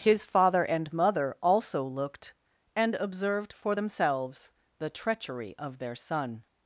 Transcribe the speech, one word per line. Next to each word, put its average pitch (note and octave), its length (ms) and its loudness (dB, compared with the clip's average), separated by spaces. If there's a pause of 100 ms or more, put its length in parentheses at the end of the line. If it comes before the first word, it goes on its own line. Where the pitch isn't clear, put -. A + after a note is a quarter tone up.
His G#3+ 240 4
father F#3 380 4
and D#3+ 280 0
mother E3 520 2
also F3+ 400 2
looked, C3+ 500 -6 (420)
and A3+ 200 0
observed G3+ 580 -4
for G#3 240 -2
themselves D3 760 -2 (260)
the D#3 140 -6
treachery B2+ 680 -6
of C3 220 -10
their A#2+ 160 -6
son. B2 480 -6 (220)